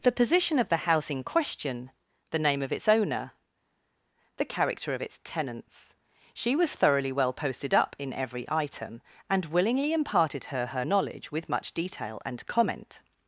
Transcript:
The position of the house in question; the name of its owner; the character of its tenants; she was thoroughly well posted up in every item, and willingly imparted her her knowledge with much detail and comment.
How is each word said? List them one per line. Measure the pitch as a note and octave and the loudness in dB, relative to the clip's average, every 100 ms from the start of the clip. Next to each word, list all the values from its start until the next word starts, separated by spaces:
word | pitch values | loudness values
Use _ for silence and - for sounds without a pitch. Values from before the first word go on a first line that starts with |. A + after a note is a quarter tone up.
The | B3+ | 4
position | B3 A3+ F4 - D4 | 4 4 4 4 2
of | G#3+ | 2
the | D#3+ - | 0 4
house | D#3+ - | 2 2
in | C3+ | -4
question; | C3 E4 D4 - C#3 A#2+ B2+ _ _ _ _ | 0 0 0 -4 -6 -6 -10 _ _ _ _
the | D#3 | 0
name | D3+ C#3 | 0 0
of | C3+ | -2
its | D3 - | 0 4
owner; | A3 F#3 A#2+ B2 _ _ _ _ _ _ _ _ _ _ - | 4 4 -2 -6 _ _ _ _ _ _ _ _ _ _ -6
the | D#4 | -4
character | - C#3+ - - | 0 0 0 -4
of | B2+ | -4
its | - - | -6 -10
tenants; | - E3+ C3+ A#2 - - - _ _ _ _ | -8 -4 -4 -6 -12 -18 -18 _ _ _ _
she | - A#3 C#4+ | -4 0 2
was | F4 | 2
thoroughly | - D#3+ C#3 C3+ | 4 4 4 2
well | C3+ C3 | 0 0
posted | - C#3+ - C#3 | 0 -4 -4 2
up | G3 - - | 2 2 -4
in | C#3 | -6
every | B2 C3 B2 - | -4 -4 -6 -2
item, | D#3 D3+ - G2 A#2 _ - _ | -2 -2 -6 -8 -10 _ -20 _
and | F#3+ E3 | -2 2
willingly | E3+ G3+ C4 D4 | 2 2 2 0
imparted | D#4+ D4 F#3+ D#3+ C3 - | 0 2 2 2 0 -4
her | C3+ A#2+ | -4 -2
her | C3 | -2
knowledge | B2+ G3 - A2+ - | 0 0 0 -6 -6
with | D3+ E3 | -6 -2
much | C3+ - | -4 -2
detail | - F3+ - A2 A2 | -4 -4 -4 -6 -6
and | - B2 | -6 -8
comment. | - - G3+ - - - _ _ | -2 2 2 0 -10 -18 _ _